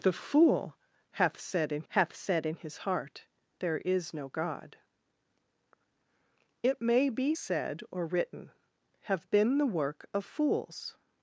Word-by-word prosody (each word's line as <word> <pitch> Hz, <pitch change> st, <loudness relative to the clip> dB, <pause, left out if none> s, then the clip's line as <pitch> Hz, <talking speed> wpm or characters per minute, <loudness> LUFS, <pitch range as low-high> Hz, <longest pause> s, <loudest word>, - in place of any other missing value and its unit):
"The 190 Hz, -, +5 dB
fool 295 Hz, -, +4 dB, 0.4 s
hath -, -, +2 dB
said 160 Hz, -5 st, -1 dB
in 150 Hz, +1 st, -3 dB
hath 190 Hz, -4 st, +2 dB
said 165 Hz, -5 st, -1 dB
in 155 Hz, +1 st, -2 dB
his 155 Hz, -3 st, -11 dB
heart, 180 Hz, -7 st, -4 dB, 0.3 s
There 165 Hz, -4 st, 0 dB
is 185 Hz, -2 st, -1 dB
no 145 Hz, -4 st, -7 dB
God." 160 Hz, +5 st, -5 dB, 1.9 s
It 260 Hz, +1 st, +2 dB
may 240 Hz, +4 st, +4 dB
be 265 Hz, +5 st, 0 dB
said 170 Hz, -, -3 dB
or 175 Hz, -2 st, -3 dB
written 175 Hz, +1 st, -3 dB, 0.5 s
have 195 Hz, -5 st, -2 dB
been 220 Hz, +7 st, +4 dB
the 290 Hz, -, +4 dB
work 150 Hz, -, -2 dB
of 200 Hz, 0 st, 0 dB
fools. 300 Hz, +5 st, -2 dB
185 Hz, 140 wpm, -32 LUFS, 160-235 Hz, 1.9 s, The